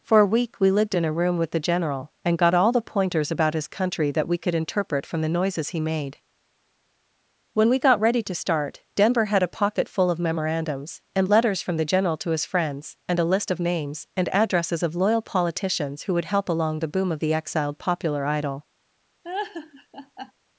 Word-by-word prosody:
For 220 -1 +6
a 205 -2 +4
week 235 +1 0
we 195 -1 +5
lived 210 0 +2
in 170 -2 +2
a 155 - -1
room 175 +2 +1
with 165 -2 -1
the 165 - 0
General, 155 -4 -2
and 170 -1 +2
got 170 0 +4
all 180 +6 +5
the 245 -1 +2
pointers 185 -9 -1
about 160 -2 +1
his 155 -1 -3
country 180 -6 -1
that 155 +1 0
we 175 +1 +1
could 175 0 -2
interpret 160 -3 -2
from 165 - -4
the 155 - 0
noises 175 -2 -1
he 170 - -4
made. 155 -3 -3 1.4
When 215 +1 +4
we 255 +2 +3
got 255 -4 +5
ready 230 +2 +3
to 185 -3 -6
start, 155 -5 -2
Denver 225 +2 +4
had 200 -2 +2
a - - +2
pocket 205 +4 -1
full 185 -2 +2
of 175 -1 -1
memorandums, 160 -3 -3
and 190 -1 +2
letters 210 -2 +4
from 175 - -3
the 160 - +1
General 180 +1 +1
to 165 - -5
his 155 -2 0
friends, 150 -5 -3
and 180 -1 0
a 170 - +3
list 190 +3 +1
of 180 - -2
names 160 -4 -3
and 185 -1 -1
addresses 175 -5 +1
of 170 0 -1
loyal 215 +5 +2
politicians 170 -6 -2
who 185 - -1
would 170 -1 0
help 200 -1 -1
along 160 -2 -1
the 160 - -2
boom 190 +2 -1
of 155 - -4
the 155 -1 0
exiled 155 -2 -2
popular 160 -5 -2
idol. 150 -1 -3
170 Hz, 205 wpm, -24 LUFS, 155-190 Hz, 1.4 s, For